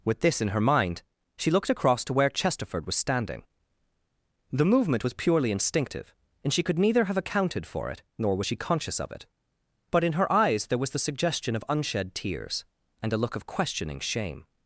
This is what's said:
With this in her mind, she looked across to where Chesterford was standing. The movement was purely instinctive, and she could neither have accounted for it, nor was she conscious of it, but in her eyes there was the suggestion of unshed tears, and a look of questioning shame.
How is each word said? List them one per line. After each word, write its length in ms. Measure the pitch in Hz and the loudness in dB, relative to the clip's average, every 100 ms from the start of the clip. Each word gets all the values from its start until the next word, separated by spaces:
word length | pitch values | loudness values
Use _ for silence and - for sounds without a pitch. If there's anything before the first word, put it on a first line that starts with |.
With 180 | 110 113 | -2 2
this 200 | 170 - | 2 2
in 80 | 107 | 0
her 120 | 107 | 2
mind, 420 | 113 143 95 82 _ _ _ - | 4 4 2 -4 _ _ _ -2
she 140 | - | 2
looked 180 | 180 - | 2 2
across 340 | - 135 120 | 2 4 2
to 80 | - | 2
where 160 | 131 139 | 2 2
Chesterford 580 | - 185 - - 87 - | 2 -2 -2 -4 -4 -4
was 80 | |
standing. 480 | - - 127 107 60 - _ _ _ _ _ _ _ _ _ _ | -4 0 -2 -2 -8 -12 _ _ _ _ _ _ _ _ _ _
The 140 | 131 | 2
movement 400 | 156 254 202 120 | 4 4 4 0
was 100 | 123 | -2
purely 380 | - - 165 123 | 0 2 2 2
instinctive, 640 | 98 - 165 135 - - _ _ _ | 0 0 -2 -2 -8 -12 _ _ _
and 80 | 139 | -2
she 100 | 175 | 0
could 160 | 170 165 | 0 2
neither 260 | 202 233 | 4 4
have 120 | 196 190 | 2 -2
accounted 500 | - 208 185 - 82 | -2 -2 0 -2 -6
for 240 | 80 - | -6 -6
it, 100 | 67 _ - | -8 _ -2
nor 200 | 110 95 | 0 2
was 100 | |
she 120 | 101 120 | 0 -4
conscious 440 | - 165 - - | 0 -2 -2 -6
of 100 | 73 | -8
it, 140 | - - _ _ _ _ _ _ | -10 -16 _ _ _ _ _ _
but 140 | 170 | 2
in 80 | 170 | 2
her 180 | 160 190 | 0 2
eyes 360 | 196 208 107 - | 4 4 2 0
there 120 | 123 | -2
was 120 | 131 | -2
the 80 | 143 | -4
suggestion 560 | - 139 170 - - | -4 -2 -2 0 -2
of 100 | 113 - | -4 -2
unshed 460 | 151 147 107 92 | -2 -2 -4 -4
tears, 500 | - 101 73 50 - - _ _ _ | -6 -4 -6 -6 -8 -10 _ _ _
and 120 | 110 | -2
a 40 | 110 | 0
look 180 | 117 | -2
of 120 | 107 - | -4 -6
questioning 540 | - 180 - 78 69 | -4 -4 -4 -6 -6
shame. 460 | - 117 98 69 - _ | -6 -4 -4 -8 -16 _